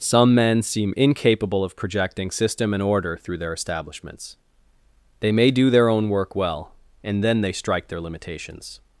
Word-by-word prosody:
Some 120 0 +5
men 115 -1 +4
seem 105 -3 -3
incapable 110 -7 +2
of 95 -1 -7
projecting 95 -1 -4
system 110 -1 -1
and 100 - -2
order 95 -4 -1
through 90 - -8
their 80 0 -6
establishments. - - -9 0.8
They 105 - 0
may 115 +4 +5
do 130 0 +4
their 120 -2 +5
own 110 -1 +1
work 100 -2 -3
well, - - -4 0.3
and 100 -1 -3
then 115 0 +2
they 95 -3 -2
strike 95 - -4
their 85 0 -8
limitations. 85 -1 -12
105 Hz, 165 wpm, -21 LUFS, 95-115 Hz, 0.8 s, Some